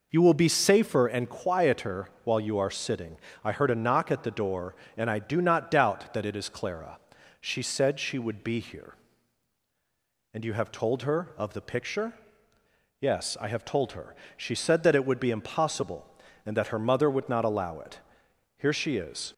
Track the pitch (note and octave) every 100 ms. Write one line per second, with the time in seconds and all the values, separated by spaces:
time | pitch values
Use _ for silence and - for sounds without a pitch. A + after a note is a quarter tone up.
0 | _ D#3+ F3 D#3 E3+ - - G3+ G#3+ C#3
1 | A#2+ B2 B2 - F#3 F3+ E3 A#2 A2 F#2
2 | G2 - - A2 G#2+ G#2 G2 - - G#2
3 | E2+ D#2+ - - G#2+ G#2 C#3+ A#2 A#2 C#3
4 | - C3+ A#2 G#2+ G2 F#2 F2+ - - -
5 | A#2 G#2+ G2+ D#3 F3 E3 - D3+ A#2+ F#2+
6 | - A2 G#2 G2+ - - G2+ E2+ D#2+ -
7 | _ - - _ - - B2 - C3+ D3
8 | - C3+ A2+ G#2 A2+ A#2 - - - -
9 | _ _ _ _ _ _ _ _ _ _
10 | _ _ _ G#2+ A2+ A2 A2 - A2+ B2+
11 | B2+ D#3 F3 - G#2 G#2 - A#2+ - -
12 | A3+ - - _ _ _ _ _ _ _
13 | C#3 F#2 - - G#2+ A2+ - C#3+ B2+ -
14 | A#1+ - - - - A#2 - E3 E3 C#3+
15 | C3 B2 B2+ A2 - - D#3 - G#2+ D#2+
16 | - - - - G#2+ A2 G#2 A2 A2+ C3
17 | D3 C3+ C3 A#2+ A2+ G#2 F2 D#2 - -
18 | _ _ _ _ _ _ C#3+ D3 E3 A2+
19 | D#2 B1 -